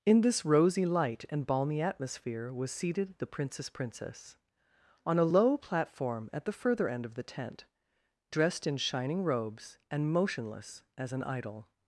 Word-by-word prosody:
In 220 +2 +9
this 240 -2 +4
rosy 170 +5 +6
light 165 -10 +1
and 150 -2 -2
balmy 135 +3 +1
atmosphere 130 -8 -4
was 130 0 -4
seated 190 +3 -3
the - - -4
princess 145 -1 -6
princess, 125 -6 -9 0.7
on 165 +1 +3
a 165 -1 +5
low 225 - +7
platform 130 - -3
at 150 - -7
the 210 - -2
further 240 -2 +1
end 120 0 -4
of 115 -1 -11
the 125 - -6
tent, - - -10 0.7
dressed 160 +3 +2
in 150 -4 0
shining 140 +8 0
robes 115 -7 -3
and 150 +1 0
motionless 120 - -2
as 130 -1 -6
an 130 0 -3
idol. 115 -5 -7
145 Hz, 160 wpm, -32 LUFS, 125-175 Hz, 0.7 s, In